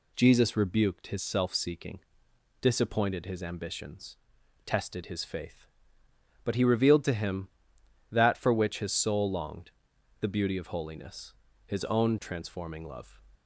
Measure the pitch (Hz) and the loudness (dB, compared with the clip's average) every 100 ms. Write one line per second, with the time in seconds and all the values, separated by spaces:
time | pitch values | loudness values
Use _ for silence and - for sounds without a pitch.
0 | _ - 127 123 117 110 98 107 104 - | _ 4 6 6 4 2 2 2 0 -2
1 | - 98 - 101 92 - 87 85 87 - | -10 -8 -4 -2 -2 -4 -6 -8 -12 -14
2 | _ _ _ _ _ _ 127 - 117 - | _ _ _ _ _ _ 0 2 -2 0
3 | 101 92 90 90 85 87 82 - 78 85 | 0 -2 -6 -8 -8 -8 -8 -8 -12 -14
4 | - - _ _ _ _ - 104 - 90 | -18 -20 _ _ _ _ -4 -4 -2 -10
5 | - 85 - 82 78 - _ _ _ _ | -10 -10 -8 -8 -10 -16 _ _ _ _
6 | _ _ _ _ - 113 123 117 135 151 | _ _ _ _ -4 2 4 6 8 6
7 | 139 110 104 95 98 _ _ _ _ _ | 4 0 -2 -2 -8 _ _ _ _ _
8 | _ 113 117 - 123 113 107 - 101 - | _ 4 4 4 2 4 2 0 -4 -2
9 | 110 104 101 90 76 78 - _ _ _ | 0 0 0 -2 -6 -10 -18 _ _ _
10 | _ _ 107 104 98 92 82 87 78 80 | _ _ -2 0 0 0 -4 -6 -6 -10
11 | - - - _ _ _ _ 101 - 110 | -14 -16 -18 _ _ _ _ -4 0 2
12 | 113 110 - 85 - - 85 80 80 65 | 2 0 -4 -8 -8 -10 -8 -10 -10 -14
13 | 62 - - _ | -16 -20 -20 _